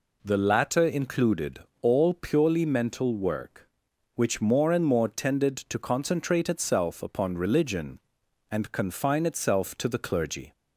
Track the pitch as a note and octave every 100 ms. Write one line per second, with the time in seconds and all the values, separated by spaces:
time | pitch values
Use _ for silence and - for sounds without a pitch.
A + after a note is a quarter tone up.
0 | _ _ G2 G2+ G2+ G#2+ C#3 F3 E3 C#3
1 | C3 - A#2+ F2+ D2 C2 - _ A#2+ B2+
2 | E3+ F3 - D3+ D#3 E3 D#3+ B2+ A#2 -
3 | B2+ G#2+ F#2 C#2+ B1 - _ _ _ _
4 | _ - A#2 - G#2+ C3 D#3 F3 D#3+ A#2+
5 | A2+ - C3+ C#3 C#3 C3+ - A2+ - B2+
6 | C#3+ F3 - E3+ E3 E3+ - G2+ E2+ -
7 | F2+ - F#2+ F2 F#2 C#3+ D3 F#2+ C#2+ C2
8 | _ _ _ _ _ G#2+ G#2+ - G2 -
9 | C#3 D3 E3 - - G2 F#2 - B2 A#2
10 | - F2+ D2+ - B1+ _ _